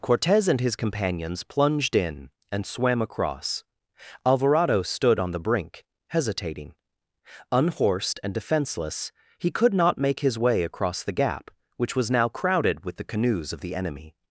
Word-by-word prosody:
Cortez 190 - +4
and 135 - +4
his 125 -3 +1
companions 95 -6 -3
plunged 145 -1 +1
in 75 -6 -1 0.2
and 100 0 -3
swam 125 0 +1
across. 110 - -3 0.6
Alvarado 135 - +4
stood 90 - +2
on 90 - -1
the 90 0 -4
brink, 80 - -2 0.2
hesitating. 95 - -3 0.8
Unhorsed - - +2
and 100 0 -4
defenseless, 115 - -2 0.3
he 175 - -1
could 235 -2 +3
not 175 -1 +4
make 140 0 0
his 135 -5 +1
way 120 -6 +3
across 90 +1 -3
the - - -5
gap, - - -1 0.3
which 120 +2 -2
was 125 -4 +1
now 120 -2 +4
crowded 185 - 0
with 90 -2 -8
the - - -10
canoes 110 - -1
of - - -10
the - - -6
enemy. 80 -4 -7
115 Hz, 155 wpm, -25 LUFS, 90-140 Hz, 0.8 s, Cortez